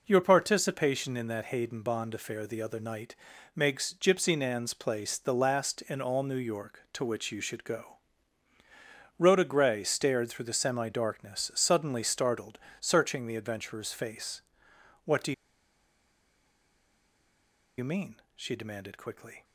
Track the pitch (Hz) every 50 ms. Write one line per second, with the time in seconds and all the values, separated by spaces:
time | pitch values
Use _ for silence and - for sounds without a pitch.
0 | _ - 202 185 180 - 190 170 - - 214 185 - 196 - - 160 143 135 -
1 | - 139 127 120 117 113 113 113 104 - - 123 120 117 120 113 101 120 117 113
2 | 113 113 110 107 - - 110 107 107 101 113 110 110 110 - 110 107 113 113 107
3 | 117 - - _ - - - - - - _ 160 147 143 135 - - - - _
4 | - 190 185 185 - 185 170 147 135 127 123 120 120 117 - _ - 131 113 107
5 | 104 - - - _ 139 127 123 131 135 139 139 139 - - - - - 156 135
6 | 135 127 127 135 139 139 131 131 123 113 107 101 101 - - - - _ - -
7 | 139 117 110 104 - - 113 101 - - 120 - - - 117 113 - - - _
8 | _ _ _ _ _ _ _ _ _ _ _ _ _ _ - - - - - -
9 | - - _ - 170 180 196 185 180 139 131 143 143 127 107 104 95 - - -
10 | - 139 131 123 120 117 - - 123 117 110 - - 139 123 120 113 110 101 123
11 | 117 107 - - - 101 101 - - - - - - - 175 165 160 147 127 117
12 | 107 - - - 135 123 120 110 98 107 - - - - - - - - - 170
13 | 147 - - 139 120 113 113 113 104 120 113 107 - - - 110 104 - - -
14 | 127 113 110 123 - - - - _ _ _ _ _ - - - - - _ _
15 | _ - 151 139 - - 135 _ _ _ _ _ _ _ _ _ _ _ _ _
16 | _ _ _ _ _ _ _ _ _ _ _ _ _ _ _ _ _ _ _ _
17 | _ _ _ _ _ _ _ _ _ _ _ _ _ _ _ - 123 135 165 202
18 | 170 - - _ _ _ _ - - - 127 104 107 107 104 101 95 98 95 -
19 | - - 104 - - 113 - - _ _